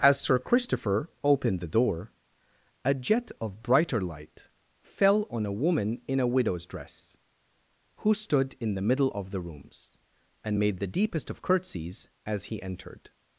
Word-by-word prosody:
As 140 0 +8
Sir 130 -2 +5
Christopher 145 - +1
opened 140 -10 +3
the 85 - -6
door, 100 -1 +1 0.7
a 140 - +3
jet 215 - +1
of 110 -2 -6
brighter 130 0 +3
light 80 -4 -9 0.3
fell 200 +2 +3
on 115 -3 -2
a 100 - -3
woman 120 - 0
in 135 0 +1
a 130 - +3
widow's 120 -9 +1
dress, - - -9 0.8
who 215 0 +3
stood 145 -11 +1
in 110 -3 -1
the 95 - -4
middle 130 +6 +3
of 100 -2 -6
the 95 -1 -4
rooms, 85 -5 -11 0.4
and 105 -1 -1
made 105 -3 +1
the 100 - -2
deepest 170 - -1
of - - -8
curtsies 95 - 0 0.2
as 105 -2 -2
he 110 - -6
entered. 95 -1 -10
115 Hz, 160 wpm, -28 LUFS, 95-140 Hz, 0.8 s, As